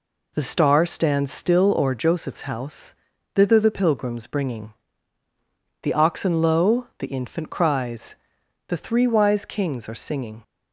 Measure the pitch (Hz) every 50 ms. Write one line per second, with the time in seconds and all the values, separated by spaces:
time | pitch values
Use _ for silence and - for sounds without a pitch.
0 | _ _ _ _ _ _ _ 160 135 - - - 160 143 143 151 175 170 - -
1 | 165 151 143 143 143 135 - - - - 175 180 190 202 190 - 143 135 131 117
2 | - 160 175 170 - 139 - - - 135 123 113 127 147 - - - - _ _
3 | _ _ _ _ _ _ _ 196 202 190 226 220 202 220 220 - 196 170 143 120
4 | - 123 120 117 110 - - 143 139 131 117 110 107 107 - _ _ _ _ _
5 | _ _ _ _ _ _ _ _ _ _ _ _ _ _ _ _ - 147 - 151
6 | 156 170 - - - 185 170 165 160 165 160 165 175 202 233 247 247 _ _ _
7 | 143 - 139 131 123 - - - 165 - - - 180 156 143 135 127 120 117 113
8 | - - - _ _ _ _ _ _ _ _ _ _ _ 175 - - - 226 240
9 | 247 247 226 214 208 202 208 202 - - - - 196 170 139 120 110 - 113 -
10 | - - 156 139 127 110 107 110 - _ _ _ _ _